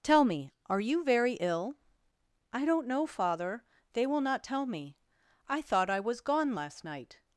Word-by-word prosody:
"Tell 305 Hz, 0 st, +8 dB
me, 145 Hz, -, 0 dB
are 190 Hz, -, +1 dB
you 290 Hz, +12 st, +1 dB
very 245 Hz, -3 st, +4 dB
ill?" 175 Hz, -, -1 dB, 0.8 s
"I 240 Hz, +4 st, -1 dB
don't 325 Hz, -2 st, +2 dB
know, 270 Hz, +4 st, +1 dB
father. 185 Hz, -, -2 dB, 0.3 s
They 240 Hz, +2 st, +1 dB
will 295 Hz, +1 st, +1 dB
not 265 Hz, -2 st, 0 dB
tell 270 Hz, +1 st, -2 dB
me. 145 Hz, -, -8 dB, 0.5 s
I 280 Hz, +3 st, 0 dB
thought 195 Hz, -9 st, +2 dB
I 195 Hz, 0 st, +2 dB
was 235 Hz, +4 st, -3 dB
gone 290 Hz, -3 st, +1 dB
last 145 Hz, -3 st, -7 dB
night." 145 Hz, -7 st, -11 dB
240 Hz, 180 wpm, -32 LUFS, 175-280 Hz, 0.8 s, Tell